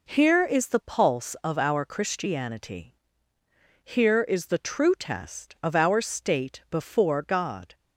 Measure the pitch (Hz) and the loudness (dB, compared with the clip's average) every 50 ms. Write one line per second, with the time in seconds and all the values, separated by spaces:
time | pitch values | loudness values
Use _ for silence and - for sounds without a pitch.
0 | _ - - 277 294 311 339 359 359 285 285 262 240 - - 233 _ - - - | _ -2 2 4 4 6 6 4 2 2 0 0 0 0 -2 -2 _ -4 0 4
1 | 208 151 123 123 - - - - - 160 156 147 135 147 147 147 143 _ - - | 4 4 4 0 -6 -10 -14 -8 -6 -4 -2 0 0 0 0 0 -2 _ -6 -6
2 | 156 - - - - 202 175 139 127 117 113 110 - - 98 90 82 - _ _ | -4 -4 -4 -6 -4 -4 -4 -4 -4 -6 -8 -10 -10 -12 -12 -12 -12 -16 _ _
3 | _ _ _ _ _ _ _ _ _ _ _ _ _ _ _ _ _ - - 247 | _ _ _ _ _ _ _ _ _ _ _ _ _ _ _ _ _ -4 0 2
4 | 233 214 214 226 - - 190 180 - - 175 165 - - - - 285 339 370 _ | 4 4 4 2 0 0 -2 -4 -2 -2 -4 -4 -4 -8 -2 2 2 2 2 _
5 | - - 120 92 90 - - - - _ - _ - 165 151 160 156 175 202 226 | -4 -8 -8 -8 -8 -14 -16 -18 -18 _ -14 _ -6 0 2 4 4 4 2 0
6 | - - - - _ - 165 135 127 135 - - _ _ - 160 - - - 240 | -2 -4 -8 -6 _ -2 0 0 -2 -6 -10 -18 _ _ -6 -6 -6 0 2 2
7 | 202 160 143 143 147 - 190 180 175 147 107 95 90 _ - _ _ _ _ | 2 2 2 -2 -2 -2 -2 -2 -2 -4 -8 -10 -14 _ -20 _ _ _ _